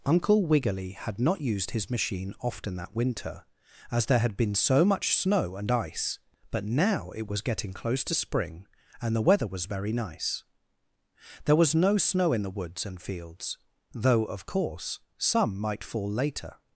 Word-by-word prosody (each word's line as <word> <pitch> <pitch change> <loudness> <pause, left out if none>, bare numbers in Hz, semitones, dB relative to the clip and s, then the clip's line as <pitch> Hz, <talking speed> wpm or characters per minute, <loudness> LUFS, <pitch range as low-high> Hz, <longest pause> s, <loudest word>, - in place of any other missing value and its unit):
Uncle 180 +8 +5
Wiggily 100 - +1
had 100 +1 -8
not 165 +8 +2
used 105 -8 -1
his 115 0 -3
machine 100 -4 -2
often 115 -6 -4
that 90 +4 -9
Winter, 120 -1 -3 0.5
as 120 -1 +1
there 125 -3 +5
had 115 -3 0
been 105 -2 0
so 130 +9 +6
much 200 +1 +4
snow 190 - +2
and 105 +3 -6
ice. 120 -2 0 0.3
But - - -3
now 160 - +1
it 110 -1 -7
was 105 -1 -2
getting 110 -4 -3
close 115 +6 -2
to - - 0
Spring 85 +4 -2 0.3
and 115 -2 -1
the 115 - +2
weather 195 - +5
was 95 -2 -4
very 100 +1 -3
nice. 115 -9 -3 1.0
There 150 - +6
was 160 -1 +5
no 190 +5 +5
snow 185 -4 +3
in 105 - 0
the 100 - -4
woods 90 -1 -5
and 95 -3 -9
fields, 85 -3 -7 0.3
though, 115 -1 +3
of 100 -5 -9
course, - - -3 0.2
some 95 - +2
might 105 +1 -3
fall 100 -3 -4
later. 130 +8 -3
110 Hz, 175 wpm, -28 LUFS, 100-135 Hz, 1.0 s, so